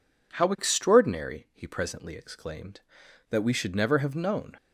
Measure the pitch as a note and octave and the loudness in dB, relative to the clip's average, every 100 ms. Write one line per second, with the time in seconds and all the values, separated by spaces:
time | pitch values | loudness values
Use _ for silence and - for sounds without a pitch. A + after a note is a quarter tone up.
0 | _ _ _ - F3+ G3+ - - - A3+ | _ _ _ 0 0 2 -2 0 6 6
1 | F3+ E2+ C#2 D2+ - _ - - F2 - | 6 -2 -6 -8 -14 _ -10 -4 -4 -6
2 | E2+ D#2 - - E2 D#2 F#2+ G2 _ - | -12 -14 -14 -12 -12 -10 -14 -18 _ -20
3 | - - _ A2 A2+ A#2+ G#2+ F#2+ A2 D3 | -20 -20 _ 0 0 0 -2 0 2 2
4 | C#3+ D3 F3+ G#3 - - _ | 0 -4 -4 -4 -8 -20 _